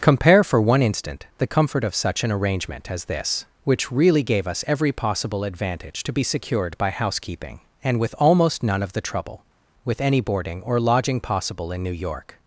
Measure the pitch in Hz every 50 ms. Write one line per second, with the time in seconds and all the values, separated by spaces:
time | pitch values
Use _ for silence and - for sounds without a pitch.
0 | - 156 143 123 - 160 180 208 196 - - 117 107 110 123 139 127 110 98 -
1 | - 76 69 - - - _ _ 131 - - 156 156 139 - 139 113 104 - -
2 | - 98 92 - - 113 107 101 101 98 95 92 - - - - - - 92 85
3 | - - 82 71 - - - - - _ _ _ _ 139 131 - - - 120 127
4 | 160 185 160 151 123 107 117 101 87 92 87 - - - 147 135 156 147 135 -
5 | - 107 98 - - 110 104 98 101 101 90 - 104 92 87 82 - 73 - -
6 | - - 123 143 127 - - 117 - - 135 107 92 85 80 _ 101 98 - -
7 | 113 101 - - - - 87 - - 73 - - _ _ _ _ - 131 123 113
8 | 117 110 - - 147 156 180 175 165 165 - - - 107 98 98 101 95 - -
9 | - - - 92 82 - - - _ _ _ _ _ _ _ _ _ 123 117 -
10 | 139 139 139 131 107 - 101 95 87 85 85 92 92 123 123 120 117 117 117 127
11 | 127 143 131 120 - - 107 95 - - 92 87 85 85 90 92 92 90 90 85
12 | 90 82 76 64 - - - _ _